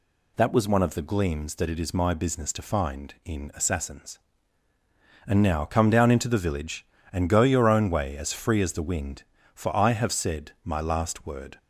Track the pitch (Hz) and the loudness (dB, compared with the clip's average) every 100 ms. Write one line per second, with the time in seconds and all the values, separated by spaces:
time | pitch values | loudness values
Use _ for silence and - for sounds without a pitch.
0 | _ _ _ - 110 123 101 101 90 - | _ _ _ -2 2 2 2 2 2 -2
1 | 73 101 95 78 76 - 80 82 82 90 | -4 -2 0 -2 -6 -4 -4 -2 -4 -2
2 | 87 85 85 - 73 - - 107 80 67 | -2 0 -4 -4 -8 -10 -4 -2 -2 -6
3 | 71 - - 76 73 - - 90 - 71 | -14 -16 -10 -10 -10 -4 -2 -2 -6 -14
4 | - - _ _ _ _ _ _ _ _ | -18 -20 _ _ _ _ _ _ _ _
5 | _ _ - 101 104 80 73 117 110 113 | _ _ 0 4 4 2 0 2 4 6
6 | 120 120 120 117 90 71 78 - _ _ | 6 4 2 -2 -2 -4 -8 -12 _ _
7 | _ 95 90 104 135 131 113 107 104 82 | _ -4 4 6 6 6 4 4 2 0
8 | 69 73 76 - - 107 92 - 78 85 | -2 -8 -10 -6 0 0 0 -4 -4 -4
9 | 69 69 _ _ _ - - 101 107 110 | -6 -12 _ _ _ -8 -4 2 2 2
10 | 113 - 98 78 76 _ 87 78 80 80 | -2 -2 -4 -6 -10 _ -6 -4 -2 -2
11 | 82 - - 69 67 - | -2 -8 -12 -12 -14 -18